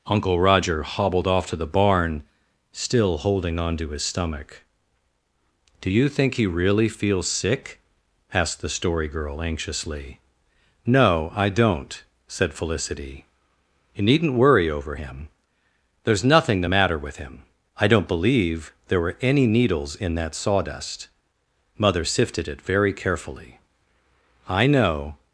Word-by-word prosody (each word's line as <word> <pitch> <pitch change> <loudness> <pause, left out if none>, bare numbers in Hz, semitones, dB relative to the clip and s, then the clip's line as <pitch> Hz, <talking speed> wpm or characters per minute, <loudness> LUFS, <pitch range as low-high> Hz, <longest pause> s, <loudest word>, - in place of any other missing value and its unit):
Uncle 95 -4 +1
Roger 90 -4 +3
hobbled 95 -1 -1
off 95 -1 +1
to - - -5
the 80 0 -6
barn, 85 -3 +2 0.5
still 100 -10 0
holding 90 -4 -2
on 85 -1 -3
to 80 -1 -7
his 75 -1 -6
stomach. 80 -5 -5 1.2
"Do - - -5
you 120 +8 +3
think 135 -2 0
he 115 -5 +1
really 100 +5 +1
feels 100 -5 -1
sick?" - - -2 0.5
asked - - 0
the - - -6
Story 85 -3 -2
Girl 75 -1 -8
anxiously. 80 -3 -7 0.7
"No, 105 -11 +4
I 100 0 +2
don't," 100 - 0 0.2
said - - -2
Felicity. 70 -1 -7 0.7
"You - - -5
needn't 145 +7 +4
worry 120 - +5
over 75 0 -6
him. 75 0 -13 0.7
There's 110 +1 +1
nothing 130 - +5
the 85 - -2
matter 90 -3 +3
with 75 -1 -12
him. - - -15 0.3
I - - +3
don't - - +4
believe 85 - 0
there 95 - +1
were 85 +2 -4
any 130 0 +4
needles 110 -11 +1
in 85 -3 -4
that 80 -1 -5
sawdust. 80 -6 -3 0.7
Mother - - +2
sifted - - -1
it - - -11
very 100 +1 +1
carefully." - - -7 0.9
"I 100 +8 +3
know 80 - +1
90 Hz, 135 wpm, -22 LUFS, 80-105 Hz, 1.2 s, worry